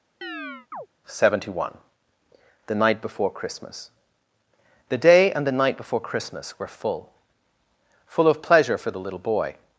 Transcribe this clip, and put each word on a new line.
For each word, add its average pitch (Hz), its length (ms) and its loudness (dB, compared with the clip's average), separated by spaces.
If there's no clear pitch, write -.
Seventy 101 500 0
one 82 220 -8
THE - 80 -6
NIGHT 110 280 2
BEFORE 107 280 -4
CHRISTMAS - 640 -12
The 127 80 -2
day 175 340 8
and 147 140 -4
the 139 60 0
night 135 260 0
before 113 240 -6
Christmas - 560 -10
were 95 100 -10
full 90 440 -8
full 160 200 2
of 156 140 2
pleasure 127 360 4
for 110 140 -6
the 95 80 -10
little 95 200 -8
boy. 90 380 -4